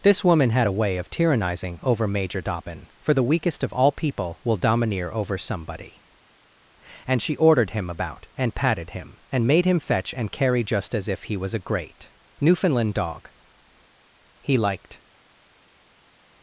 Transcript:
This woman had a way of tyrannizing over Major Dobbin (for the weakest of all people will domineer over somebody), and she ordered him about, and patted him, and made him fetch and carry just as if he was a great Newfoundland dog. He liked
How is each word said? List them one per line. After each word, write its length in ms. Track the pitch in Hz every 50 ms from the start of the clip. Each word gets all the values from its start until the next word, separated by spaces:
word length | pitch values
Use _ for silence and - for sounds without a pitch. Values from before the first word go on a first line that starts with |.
| -
This 200 | 202 196 - -
woman 260 | 180 170 156 139 117
had 180 | 113 127 120
a 60 | 104
way 240 | 95 104 110 101 92
of 140 | 90 87 -
tyrannizing 680 | - - 165 165 147 113 95 90 90 - - 90 87 82 -
over 240 | 127 120 104 113
Major 320 | 101 101 101 95 92 - 95
Dobbin 500 | 87 107 90 85 - 87 82 76 73 - - _
(for 120 | - - 147
the 140 | 135 123
weakest 360 | 120 156 170 - 175 - - -
of 100 | 107 -
all 180 | 123 131 143
people 480 | - - - 151 - - 95 85 82 - -
will 100 | 120 110
domineer 560 | 92 131 117 113 120 117 113 104 92 87 82
over 260 | 80 113 101 90 101
somebody), 640 | 92 - - 107 85 80 78 82 - - - - - _ _ _ _ _ _ _ _ _ _ _ _ _ _ _ _ - - - - -
and 160 | - 131 120
she 140 | - - 147
ordered 360 | - 160 160 156 131 110 92
him 180 | - 110 92 87
about, 360 | 85 82 92 80 - - - - _
and 180 | - 131 120 -
patted 360 | - 139 131 113 90 82 -
him, 280 | - - - 60 57 _ _ _
and 160 | - 127 113
made 200 | 120 147 175 175
him 120 | 185 180
fetch 360 | 165 - - 120 95 - - -
and 180 | 131 117 101
carry 320 | - - 139 127 127 123 113
just 320 | - 120 101 - - -
as 140 | 110 95 107
if 140 | 95 - -
he 120 | - 107
was 180 | 95 92 95 104
a 120 | 104 -
great 480 | - 110 92 78 73 - _ - - _ _ _ _ _ -
Newfoundland 540 | 143 151 180 - - 175 139 120 113 107 101
dog. 360 | 110 92 82 78 82 - - _ _ _ _ _ _ _ _ _ _ _ _ _ _ _ _ _ _ _ _ _ _
He 160 | - - 135
liked 460 | 117 110 101 98 - - _ - - _ _ _ _ _ _ _ _ _ _ _ _ _ _ _ _ _ _ _ _ _ _ _ _ _ _ _ _